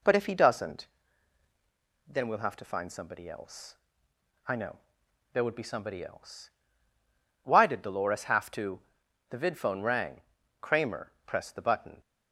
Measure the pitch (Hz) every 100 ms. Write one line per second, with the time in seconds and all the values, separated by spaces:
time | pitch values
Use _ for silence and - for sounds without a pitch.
0 | - 202 202 185 147 - 82 - - _
1 | _ _ _ _ _ _ _ _ _ _
2 | - 139 120 107 107 - - 92 87 -
3 | 85 - 85 - - - - - _ _
4 | _ _ _ _ - 123 98 - _ _
5 | _ _ _ 127 120 113 113 117 104 95
6 | - - - - - _ _ _ _ _
7 | _ _ _ _ 127 175 214 117 101 98
8 | 101 104 - 110 - - 101 92 _ _
9 | _ _ _ 120 175 160 113 95 107 120
10 | 82 65 _ _ _ _ - 156 139 85
11 | - _ - 90 - - 104 110 - -
12 | _ _ _